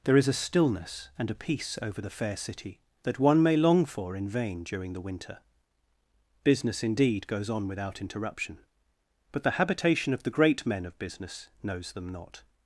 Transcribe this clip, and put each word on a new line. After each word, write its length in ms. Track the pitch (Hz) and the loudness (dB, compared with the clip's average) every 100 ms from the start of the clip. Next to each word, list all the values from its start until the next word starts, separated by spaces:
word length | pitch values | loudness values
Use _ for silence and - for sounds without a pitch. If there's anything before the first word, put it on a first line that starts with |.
There 140 | - 135 | 6 6
is 100 | 135 | 6
a 60 | |
stillness 760 | 135 - 180 156 92 82 - - - | -2 0 2 2 2 -6 -14 -14 -6
and 100 | 110 | -6
a 60 | |
peace 420 | 107 - 139 - - | -4 -4 -4 -4 -8
over 180 | 110 98 | -8 -8
the 80 | 101 | -10
fair 260 | - 110 | -6 -6
city 460 | 98 - - 101 - _ _ | -4 -8 -10 -14 -16 _ _
that 160 | - 120 | -6 4
one 240 | 139 156 | 6 8
may 120 | 160 | 6
long 300 | 156 165 175 | 6 6 6
for 300 | 151 - 90 | 2 -4 -6
in 120 | 95 101 | -4 -4
vain 360 | 117 113 87 | -2 -4 -6
during 300 | 82 98 92 | -6 -6 -6
the 80 | 92 | -8
winter. 380 | 95 90 - 95 _ _ _ _ _ _ _ _ _ _ | -8 -8 -10 -16 _ _ _ _ _ _ _ _ _ _
Business 380 | 147 139 120 - | 2 4 2 -2
indeed 460 | 113 110 135 104 - | -2 2 2 2 -4
goes 240 | 104 104 | -4 -2
on 160 | 110 98 | -2 -4
without 340 | 95 98 - | -4 -8 -8
interruption, 640 | 98 107 107 - - 78 _ _ _ _ _ _ _ | -10 -6 -8 -8 -12 -12 _ _ _ _ _ _ _
but 120 | 143 | -2
the 140 | 139 - | -2 2
habitation 540 | 180 185 170 160 - | 0 2 2 2 0
of 120 | 127 | -2
the 80 | 127 | -2
great 340 | 127 156 143 | 4 4 4
men 220 | 120 101 87 | 0 -2 -4
of 100 | - | -8
business 520 | 92 - 92 - - _ | -10 -10 -12 -12 -16 _
knows 300 | 104 92 90 | -6 -6 -8
them 180 | 98 90 | -10 -8
not. 320 | 90 90 - _ _ | -10 -12 -20 _ _